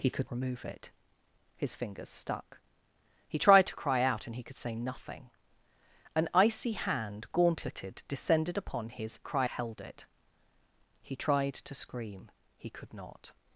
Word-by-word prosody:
He 130 - +2
could 130 +1 -6
remove 125 0 -5
it. - - -11 0.7
His - - +1
fingers 100 - -5
stuck. - - 0 0.7
He 155 - -5
tried 195 +2 +9
to - - -3
cry 130 -4 0
out, 125 -4 0
and 115 - -9
he 125 - -8
could 135 - -8
say 115 -2 +2
nothing. 125 +2 -9 0.8
An 160 +1 +1
icy 220 +4 +6
hand, 110 - -4
gauntleted, 170 - -1
descended 160 +6 +2
upon 115 - -6
his 110 -2 -2
cry 130 -4 -1
held 120 -2 -5
it. - - -12 1.0
He 135 - -8
tried 140 0 0
to 140 - -8
scream. 110 -8 -2 0.3
He - - -11
could - - -16
not. - - -13
130 Hz, 150 wpm, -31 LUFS, 115-160 Hz, 1.0 s, tried